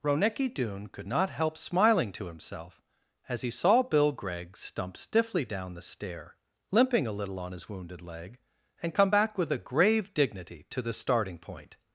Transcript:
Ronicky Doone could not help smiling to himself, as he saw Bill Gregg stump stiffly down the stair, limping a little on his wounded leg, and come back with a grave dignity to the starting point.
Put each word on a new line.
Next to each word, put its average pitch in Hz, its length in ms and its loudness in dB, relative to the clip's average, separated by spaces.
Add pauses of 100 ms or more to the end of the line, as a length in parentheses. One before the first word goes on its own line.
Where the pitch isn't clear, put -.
Ronicky 190 440 2
Doone 104 400 -2
could - 200 -10
not 139 240 0
help 156 280 0
smiling 180 560 2
to 95 140 -6
himself, 85 540 -10 (460)
as 123 140 -2
he 123 100 -2
saw 226 320 4
Bill 147 280 4
Gregg 90 440 -6
stump - 400 -6
stiffly - 480 0
down 95 300 -6
the 87 80 -8
stair, 85 560 -8 (340)
limping 233 340 4
a 110 60 0
little 98 280 -4
on 90 120 -4
his 90 160 -10
wounded 90 340 -8
leg, 85 380 -10 (420)
and 170 120 -2
come 196 180 4
back 208 300 2
with 156 140 0
a 131 60 0
grave 190 560 2
dignity 95 560 -2
to 127 120 -4
the 113 100 -2
starting 104 460 0
point. - 400 -14 (160)